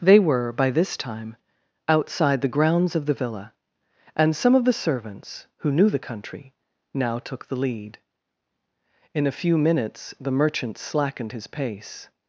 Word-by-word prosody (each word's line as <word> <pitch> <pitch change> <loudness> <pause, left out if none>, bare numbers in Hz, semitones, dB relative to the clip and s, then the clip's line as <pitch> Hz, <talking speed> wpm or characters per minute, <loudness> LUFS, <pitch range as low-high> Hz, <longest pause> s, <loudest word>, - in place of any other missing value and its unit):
They 190 +4 +10
were, 125 - +1
by 130 +2 +2
this 165 +8 +1
time, 110 -2 -8 0.5
outside 155 -3 +2
the 135 - +2
grounds 160 +6 +2
of 160 -3 0
the 145 - +2
villa, 110 -6 -6 0.6
and 155 0 +4
some 245 - +5
of 260 -2 +4
the 250 - +5
servants, 125 - -5
who 150 - -1
knew 185 +9 +5
the - - -1
country, 125 +4 -11 0.4
now 120 -4 -1
took 130 0 -11
the 135 - -4
lead. 120 -5 -4 1.1
In 145 -2 +1
a - - +1
few 170 +4 +1
minutes 155 -7 0
the 135 0 -4
merchant 135 -5 0
slackened 135 -6 -3
his 110 -4 -9
pace. 115 -8 -8
140 Hz, 160 wpm, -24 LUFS, 120-160 Hz, 1.1 s, They